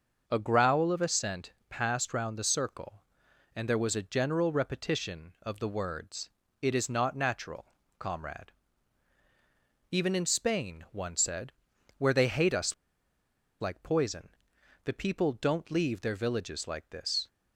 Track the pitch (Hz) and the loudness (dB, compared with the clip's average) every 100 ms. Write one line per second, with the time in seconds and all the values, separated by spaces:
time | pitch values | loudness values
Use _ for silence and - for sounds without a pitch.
0 | _ _ _ 113 107 117 127 143 170 175 | _ _ _ -2 4 6 6 4 2 0
1 | 170 - 104 92 - _ _ - 117 123 | 0 0 -2 -6 -10 _ _ -4 -2 -2
2 | - 123 113 110 107 151 131 - - 104 | -2 -4 -4 -4 -2 0 -2 -6 -14 -16
3 | _ _ _ _ _ 113 113 113 113 107 | _ _ _ _ _ -6 0 2 2 0
4 | 98 131 135 160 170 147 131 - - 156 | 0 0 2 2 2 2 0 -4 -2 -2
5 | - 82 85 _ - 104 110 104 95 80 | -2 -8 -12 _ -8 -4 -2 -2 -2 -4
6 | - - - _ _ _ 135 127 117 117 | -8 -12 -12 _ _ _ 0 0 0 0
7 | 127 135 135 117 - - - _ _ _ | 0 0 -2 -2 -8 -12 -14 _ _ _
8 | 101 85 76 - - _ _ _ _ _ | -6 -4 -6 -10 -16 _ _ _ _ _
9 | _ _ _ _ _ _ _ _ _ 180 | _ _ _ _ _ _ _ _ _ 0
10 | 180 185 170 - 233 214 104 82 - 101 | 2 0 0 0 0 -2 -4 -12 -12 -6
11 | 87 85 - 87 131 _ _ _ _ _ | -4 0 -2 -2 -8 _ _ _ _ _
12 | 135 131 127 - 180 101 - - _ _ | 4 6 4 4 2 2 -2 -6 _ _
13 | _ _ _ _ _ _ 101 90 - 160 | _ _ _ _ _ _ -6 -6 0 2
14 | 127 85 - _ _ _ _ _ - - | 2 -2 -14 _ _ _ _ _ -8 -2
15 | 190 - 170 123 143 165 - 160 156 110 | -2 2 0 2 0 0 0 0 0 0
16 | 113 101 117 120 95 76 - 78 _ 80 | -2 0 0 0 -4 -8 -6 -8 _ -10
17 | - - - _ _ | -2 -2 -2 _ _